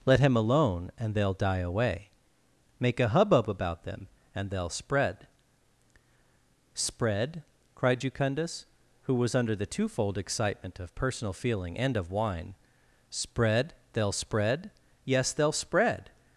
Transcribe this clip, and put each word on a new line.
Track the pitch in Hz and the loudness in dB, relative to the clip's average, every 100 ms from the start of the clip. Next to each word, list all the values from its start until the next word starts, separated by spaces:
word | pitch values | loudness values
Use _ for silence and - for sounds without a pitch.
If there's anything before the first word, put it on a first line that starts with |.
Let | - 131 | 6 6
him | 139 | 6
alone | 120 110 143 135 87 87 - | 4 4 4 2 0 -6 -6
and | 113 | -4
they'll | 104 101 | 0 0
die | 95 98 92 | 2 0 0
away; | 87 92 120 87 - _ _ _ _ _ _ _ | 0 0 0 -2 -8 _ _ _ _ _ _ _
make | 123 - | -2 2
a | 123 | 2
hubbub | 139 214 147 110 | 4 6 4 4
about | 92 87 85 | -2 -4 -4
them | - 95 101 _ _ | -10 -12 -14 _ _
and | - 98 | -8 -6
they'll | 95 85 | -4 -4
spread." | - - 139 113 - - _ _ _ _ _ _ _ _ _ _ _ _ _ _ | -8 -2 0 0 -4 -18 _ _ _ _ _ _ _ _ _ _ _ _ _ _
"Spread?" | - - - 117 101 131 170 - _ _ | -6 -6 -2 0 0 -2 -6 -16 _ _
cried | - 127 123 | -2 0 2
Jucundus, | 135 - 139 139 165 - - _ _ _ | -2 -2 -2 -2 -4 -8 -16 _ _ _
who | - | -2
was | 123 120 | 2 2
under | 131 120 | 2 0
the | 101 | -2
twofold | 101 - 214 - 101 98 | -2 -2 -2 0 -2 -2
excitement | 92 - 107 101 92 - | -6 -2 -2 -2 -10 -12
of | 87 | -14
personal | - 131 - 107 | -4 -4 -2 -6
feeling | 92 123 107 87 - | -4 -2 -2 -4 -2
and | 131 117 | -2 -2
of | 85 | -2
wine, | 98 110 87 92 - _ _ _ _ _ | -2 -2 -4 -8 -16 _ _ _ _ _
"spread, | - - - 113 110 151 - _ | -10 -6 0 2 2 0 -8 _
they'll | 117 101 | -2 0
spread? | - - 110 104 147 202 _ _ _ | -2 -2 0 0 -2 -6 _ _ _
yes, | - 131 127 | -2 0 0
they'll | - 151 | 0 0
spread. | 147 - 170 226 101 - _ _ | 0 -2 0 2 -2 -10 _ _